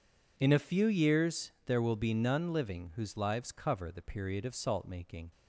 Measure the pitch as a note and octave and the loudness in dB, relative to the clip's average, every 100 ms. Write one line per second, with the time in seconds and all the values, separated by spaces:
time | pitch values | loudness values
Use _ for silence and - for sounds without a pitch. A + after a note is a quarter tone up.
0 | _ _ _ _ C3+ C#3+ - F3+ A3 G3 | _ _ _ _ 6 6 4 2 2 4
1 | D3+ D#3 E3 D#3 - _ - B2 A#2 A2 | 4 4 2 -2 -10 _ 0 2 2 2
2 | A2+ A2 A#2+ C#3+ F3 D#3+ A2+ F2 F2 F#2+ | 0 2 2 0 0 -2 -2 -6 -8 -6
3 | G#2+ - G2+ A2+ B2 - - A2 E2+ F2 | -6 -2 -2 -2 -6 -6 -4 -2 -4 -8
4 | - G#2 F#2+ G2 A#2+ - - G2+ - F2+ | -10 -6 -4 -4 -6 -6 -2 -2 -4 -10
5 | E2+ F2 E2 _ | -10 -12 -12 _